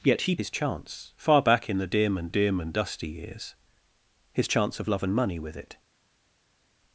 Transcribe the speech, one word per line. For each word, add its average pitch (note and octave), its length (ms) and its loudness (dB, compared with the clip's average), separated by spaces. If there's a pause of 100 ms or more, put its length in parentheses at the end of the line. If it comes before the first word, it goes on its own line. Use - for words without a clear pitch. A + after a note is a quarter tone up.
Yet B2 180 4
he, F#3 140 0
his A2 140 -6
chance - 680 -6
far D3 240 6
back A#2 260 4
in G2 100 -2
the F#2+ 80 0
dim G#2 300 2
and E2+ 140 -4
dim G2+ 320 2
and D#2+ 140 -4
dusty F#2+ 360 -4
years, D#2+ 460 -12 (760)
his - 160 -2
chance G#2+ 320 -2
of G2+ 100 -4
love G2+ 160 0
and F#2+ 100 0
money G#2 240 -2
with D#2 180 -10
it. - 200 -14 (1200)